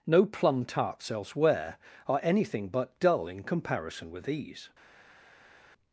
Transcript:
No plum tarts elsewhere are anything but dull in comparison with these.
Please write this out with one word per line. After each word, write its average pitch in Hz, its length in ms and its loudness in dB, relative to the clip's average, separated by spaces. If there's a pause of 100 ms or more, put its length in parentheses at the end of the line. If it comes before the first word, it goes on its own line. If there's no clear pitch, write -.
No 175 180 8
plum 139 400 2
tarts - 460 -4
elsewhere 107 640 0 (300)
are 139 160 2
anything 165 460 0
but 127 300 -4
dull 151 280 4
in 95 160 -10
comparison 87 640 -4
with 87 140 -12
these. 135 460 -8 (1200)